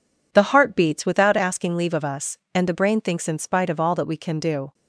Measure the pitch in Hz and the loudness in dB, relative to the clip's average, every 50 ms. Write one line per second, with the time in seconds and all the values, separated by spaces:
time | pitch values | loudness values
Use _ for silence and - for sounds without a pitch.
0 | _ _ _ _ _ _ _ 202 202 - - 277 277 - - - 175 156 147 - | _ _ _ _ _ _ _ 2 4 6 4 4 4 4 2 0 0 2 0 -2
1 | - 185 170 - 196 208 202 - 190 185 180 - - 175 175 170 175 170 170 156 | -4 -2 2 4 4 4 4 2 0 -2 -4 -4 -4 -4 -2 -2 -2 -2 -2 -2
2 | 151 143 139 143 - - - _ _ _ _ 185 180 175 175 - 190 202 220 220 | -2 -4 -6 -6 -8 -10 -10 _ _ _ _ 0 0 0 0 0 0 2 2 0
3 | _ - 170 165 - - 160 156 - - - 185 185 175 156 156 160 170 175 165 | _ -2 -4 -4 -4 -4 -4 -6 -4 -2 0 0 0 0 -2 0 0 0 0 -2
4 | 143 151 160 - - - 160 156 156 165 156 143 135 139 _ _ _ | -2 -4 -6 -6 -6 -6 -6 -2 -2 -2 -2 -2 -6 -10 _ _ _